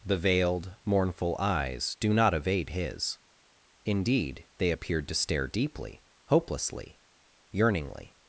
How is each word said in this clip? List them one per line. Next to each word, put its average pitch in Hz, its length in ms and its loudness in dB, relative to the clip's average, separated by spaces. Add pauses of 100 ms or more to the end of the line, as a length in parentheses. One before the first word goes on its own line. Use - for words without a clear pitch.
The 98 140 0
veiled, 90 560 2 (100)
mournful 92 560 0
eyes 73 600 -2
do 107 120 2
not 107 220 4
evade 82 380 0
his; 82 480 -6 (680)
indeed, 101 600 0 (100)
they 90 140 2
appeared 80 380 -2
to 80 60 -6
stare 69 320 -2
deeply, 98 560 -6 (260)
hopelessly, - 720 -2 (500)
yearningly. 85 680 0 (120)